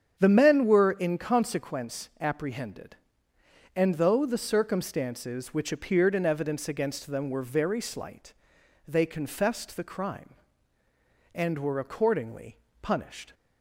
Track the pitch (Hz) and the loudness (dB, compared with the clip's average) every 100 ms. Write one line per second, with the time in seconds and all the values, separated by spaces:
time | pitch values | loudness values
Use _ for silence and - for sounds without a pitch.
0 | _ _ 196 208 294 285 226 208 196 196 | _ _ 6 8 8 6 6 6 6 2
1 | 175 175 - 240 220 185 - 143 117 - | -2 -2 0 0 0 -4 -6 -8 -8 -10
2 | - _ 151 143 147 120 117 90 - - | -14 _ -6 -4 -6 -8 -10 -12 -20 -20
3 | _ _ _ _ _ _ _ - 190 156 | _ _ _ _ _ _ _ 0 0 4
4 | 170 233 285 233 - 214 220 185 - 160 | 4 4 0 -4 0 0 0 -2 -2 -4
5 | 127 120 127 127 127 151 147 151 - 180 | -4 -6 -8 -8 -4 -6 -4 -8 0 2
6 | 190 196 175 151 156 151 - 143 143 139 | 4 2 0 0 -2 -4 -6 -4 -4 -6
7 | - 139 143 131 123 147 160 226 - - | -6 -6 -4 -4 -2 -2 0 -4 -6 -10
8 | - - - _ _ _ _ _ - 165 | -12 -14 -20 _ _ _ _ _ -2 0
9 | 165 165 143 - 202 233 - - 170 - | 0 -2 -8 0 -2 -2 -10 -10 -10 -6
10 | 190 - - - _ _ _ _ _ _ | -6 -8 -14 -20 _ _ _ _ _ _
11 | _ _ _ - 170 151 143 135 131 - | _ _ _ -4 -2 -2 -2 -4 -6 0
12 | 220 190 113 110 113 - _ _ - 170 | 2 2 -4 -12 -16 -20 _ _ -2 -2
13 | - - - _ _ _ | -2 -16 -20 _ _ _